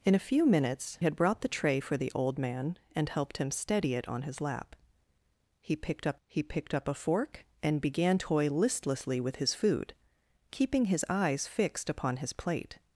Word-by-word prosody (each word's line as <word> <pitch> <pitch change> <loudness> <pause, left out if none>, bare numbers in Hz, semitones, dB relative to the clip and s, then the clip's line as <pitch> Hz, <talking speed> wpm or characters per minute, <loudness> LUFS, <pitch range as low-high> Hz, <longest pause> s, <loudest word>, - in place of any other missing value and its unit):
In 195 0 +7
a - - +5
few 280 - +3
minutes 135 - +3
had 160 -3 +3
brought 180 +6 +3
the 260 - 0
tray 145 - +2
for 145 +1 -2
the 130 -1 -3
old 130 +1 0
man 130 +6 -3 0.2
and 155 -1 +1
helped 145 -3 -3
him 140 -2 -1
steady 160 - +1
it 125 - -3
on 120 - -4
his 140 -1 -8
lap. 145 -2 -5 0.8
He 155 - -2
picked 155 +1 -6
up 145 -1 -1
he 155 - -2
picked 155 +1 -6
up 140 -1 -1
a 140 - +1
fork 175 - -1 0.2
and 150 -1 +1
began 170 +6 +3
toy 155 -5 +2
listlessly 140 - +1
with 130 +2 -3
his 140 -4 +2
food, 215 - +1 0.6
keeping 270 -2 +2
his 180 -6 +2
eyes 180 -7 +1
fixed 200 -7 -1
upon 130 -4 -2
his 125 -4 -4
plate. - - -5
150 Hz, 195 wpm, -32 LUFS, 135-185 Hz, 0.8 s, In